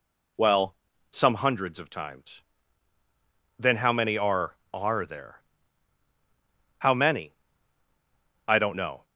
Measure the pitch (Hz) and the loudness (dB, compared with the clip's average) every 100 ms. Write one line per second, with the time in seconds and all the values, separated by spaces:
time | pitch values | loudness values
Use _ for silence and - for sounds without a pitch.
0 | _ _ _ - 110 101 95 _ _ _ | _ _ _ 0 4 4 0 _ _ _
1 | _ - 135 107 135 117 92 80 78 92 | _ 2 2 4 0 0 -6 -10 -14 -10
2 | 76 67 - - _ _ _ _ _ _ | -10 -12 -20 -20 _ _ _ _ _ _
3 | _ _ _ _ _ - 127 113 123 120 | _ _ _ _ _ -2 0 2 0 2
4 | 110 107 101 95 82 _ _ 92 104 110 | 0 0 0 0 -4 _ _ -6 -4 -4
5 | 80 76 60 - _ _ _ _ _ _ | -6 -12 -16 -20 _ _ _ _ _ _
6 | _ _ _ _ _ _ _ _ 139 127 | _ _ _ _ _ _ _ _ 0 2
7 | 147 131 78 _ _ _ _ _ _ _ | 2 0 -8 _ _ _ _ _ _ _
8 | _ _ _ _ - 107 104 92 85 67 | _ _ _ _ 0 2 2 -2 -8 -8
9 | _ | _